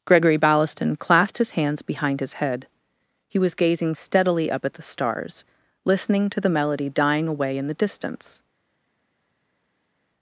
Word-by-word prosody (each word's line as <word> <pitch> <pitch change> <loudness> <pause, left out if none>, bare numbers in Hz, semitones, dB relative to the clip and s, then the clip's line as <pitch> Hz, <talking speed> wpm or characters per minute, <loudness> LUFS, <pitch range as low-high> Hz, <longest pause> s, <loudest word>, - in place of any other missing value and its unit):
Gregory 165 -3 +6
Ballaston 155 0 +2
clasped 175 +6 +4
his 235 -1 +1
hands 150 -2 -1
behind 140 -2 -3
his 135 - -5
head. 130 -3 -4 0.6
He 200 - -1
was 185 -2 +1
gazing 165 -2 +1
steadily 175 0 +1
up 135 - -4
at 135 - -3
the - - -17
stars, - - -5 0.4
listening 200 +2 +2
to 205 - -4
the 195 - +2
melody 145 -3 0
dying 150 +3 +1
away 135 -3 -2
in 135 - -4
the 155 - -4
distance. 205 +5 -5
155 Hz, 145 wpm, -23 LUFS, 145-180 Hz, 0.6 s, Gregory